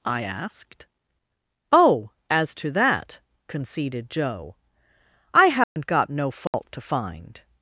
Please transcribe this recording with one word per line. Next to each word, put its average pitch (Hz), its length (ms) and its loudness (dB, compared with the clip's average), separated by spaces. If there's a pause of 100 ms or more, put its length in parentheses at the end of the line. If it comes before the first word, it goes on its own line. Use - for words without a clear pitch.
I 120 200 -4
asked. - 640 -12 (840)
"Oh, 208 380 6 (180)
as 160 280 0
to 151 160 -6
that," 202 480 0 (280)
conceded 127 600 -6
Joe, 113 480 -6 (800)
"I 370 140 8
haven't 247 400 -2
got 151 200 2
no 143 220 -4
fault - 400 -6
to - 100 -12
find. 87 640 -6 (200)